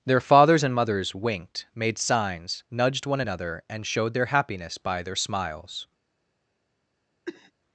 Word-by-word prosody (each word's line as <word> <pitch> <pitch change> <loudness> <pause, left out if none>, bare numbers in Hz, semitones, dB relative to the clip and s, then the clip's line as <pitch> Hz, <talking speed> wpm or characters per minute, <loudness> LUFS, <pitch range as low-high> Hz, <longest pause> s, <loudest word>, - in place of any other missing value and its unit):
Their 130 -1 +3
fathers 145 +4 +8
and 135 -3 +1
mothers 110 -6 -1
winked, 95 -3 -6
made 115 -1 -2
signs, 95 -8 -1
nudged 130 +3 0
one 140 -1 -1
another, 90 -9 -5
and 110 -2 -10
showed 115 +2 -2
their 125 -1 +1
happiness 120 - -2
by - - -4
their - - -10
smiles. - - -5
115 Hz, 130 wpm, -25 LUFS, 100-130 Hz, -, fathers